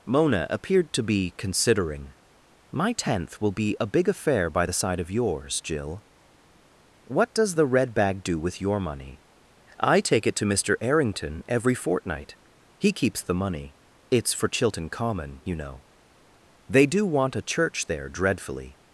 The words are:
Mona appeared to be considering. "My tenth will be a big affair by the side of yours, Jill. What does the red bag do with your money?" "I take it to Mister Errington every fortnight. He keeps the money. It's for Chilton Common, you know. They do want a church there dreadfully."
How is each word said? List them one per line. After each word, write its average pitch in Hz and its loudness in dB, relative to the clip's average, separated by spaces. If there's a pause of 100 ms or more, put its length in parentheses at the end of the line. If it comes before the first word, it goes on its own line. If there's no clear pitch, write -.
Mona 127 2
appeared 180 0
to 123 0
be 98 0
considering. 85 0 (580)
"My 196 -2
tenth - -4
will 104 2
be 107 -2
a 117 -2
big 175 2
affair 117 2
by 87 2
the 90 0
side 92 0
of 85 -4
yours, 87 -2
Jill. 78 -6 (1040)
What 175 0
does 208 2
the 156 4
red 127 2
bag 98 2
do 82 0
with 87 -4
your 101 0
money?" 69 -8 (560)
"I 151 4
take 120 2
it 110 4
to 110 0
Mister 101 2
Errington 113 0
every 123 2
fortnight. 87 -4 (440)
He 202 4
keeps - -2
the 90 -2
money. 76 -4 (340)
It's 120 2
for - -2
Chilton 85 -2
Common, 82 -6
you 90 -4
know. 69 -10 (840)
They 139 6
do 190 0
want 135 0
a 101 -2
church - -2
there 71 -6
dreadfully." 71 -2 (160)